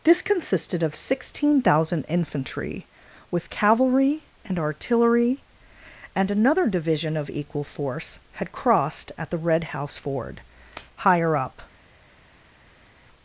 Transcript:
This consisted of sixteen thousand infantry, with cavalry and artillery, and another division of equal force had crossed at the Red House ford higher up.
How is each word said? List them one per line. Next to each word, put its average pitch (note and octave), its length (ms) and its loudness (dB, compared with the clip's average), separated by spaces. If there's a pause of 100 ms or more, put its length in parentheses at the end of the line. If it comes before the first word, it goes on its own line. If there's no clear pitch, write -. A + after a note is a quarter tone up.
This E4+ 200 6
consisted F#3+ 580 0
of D#3 140 -2
sixteen - 680 0
thousand D#3+ 480 2
infantry, - 800 -4 (420)
with - 220 -4
cavalry C4 760 2 (220)
and F#3 120 -4
artillery, A#3 840 0 (720)
and F#3+ 160 0
another C#4 360 2
division D#3+ 500 0
of D3 120 -4
equal D3 360 -6
force - 560 -6 (120)
had - 200 -6
crossed E3 640 0
at D#3+ 160 -6
the E3+ 80 -2
Red E3 260 2
House C#3+ 320 -8
ford - 460 -8 (560)
higher E3 400 2
up. C3 240 -6 (1600)